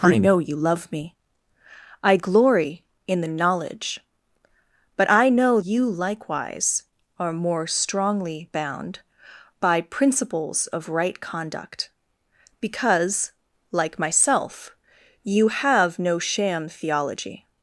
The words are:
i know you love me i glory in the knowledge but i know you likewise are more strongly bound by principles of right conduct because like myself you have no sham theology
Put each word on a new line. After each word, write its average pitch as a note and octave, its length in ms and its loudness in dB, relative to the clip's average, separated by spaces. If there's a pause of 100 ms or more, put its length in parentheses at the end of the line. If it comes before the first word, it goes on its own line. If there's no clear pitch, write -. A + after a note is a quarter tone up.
i F#3+ 140 0
know G3 220 4
you D3 160 -4
love E3 360 -2
me D#3 240 -10 (880)
i G3 140 6
glory F#3 680 2 (240)
in F#3 140 0
the E3 60 -4
knowledge E3+ 720 -2 (960)
but G3 140 2
i A3+ 200 6
know B3 320 4
you A3+ 300 0
likewise F3 920 -4 (360)
are E3+ 140 -2
more E3 340 -2
strongly F#3 840 -2
bound D3+ 460 -6 (600)
by E3+ 200 4
principles G#3+ 880 0
of E3 220 -8
right E3 300 -2
conduct - 720 -10 (680)
because G3+ 720 0 (380)
like D#3+ 280 -2
myself - 760 0 (480)
you G#3 260 4
have A3 500 2
no F3 200 0
sham F3 500 -2
theology C#3+ 800 -6 (140)